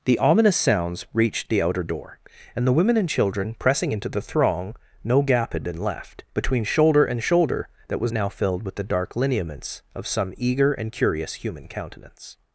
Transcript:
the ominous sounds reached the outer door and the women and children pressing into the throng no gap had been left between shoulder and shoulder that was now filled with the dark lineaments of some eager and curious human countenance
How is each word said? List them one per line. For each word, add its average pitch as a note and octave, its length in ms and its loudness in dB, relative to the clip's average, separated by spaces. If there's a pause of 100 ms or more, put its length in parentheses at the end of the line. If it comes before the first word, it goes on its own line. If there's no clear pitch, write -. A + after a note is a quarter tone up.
the B2+ 120 4
ominous F#3 400 4
sounds F2 560 0
reached A2+ 360 0
the G#2+ 120 2
outer F2 220 0
door E2 340 -6 (380)
and A#2+ 100 -2
the B2+ 80 4
women G3+ 240 4
and G3 100 0
children G2+ 520 0
pressing C#3 320 2
into G#2 180 -4
the G#2 120 -2
throng G2 540 0 (280)
no B2+ 180 4
gap B2 320 0
had D#2+ 80 -2
been E2+ 160 -6
left - 460 -6 (100)
between A#2 300 0
shoulder D3 420 4
and A#2 160 -4
shoulder - 480 0 (180)
that E2 140 -4
was A2+ 120 0
now G#2 160 -2
filled F#2+ 340 -2
with G2+ 120 -8
the G2+ 80 -4
dark F#2 340 -2
lineaments G#2 640 -4 (140)
of - 120 -8
some F#2+ 300 -4
eager C3 380 2
and A2 180 -6
curious D#2+ 420 0
human D#2 320 -8
countenance - 680 -12 (180)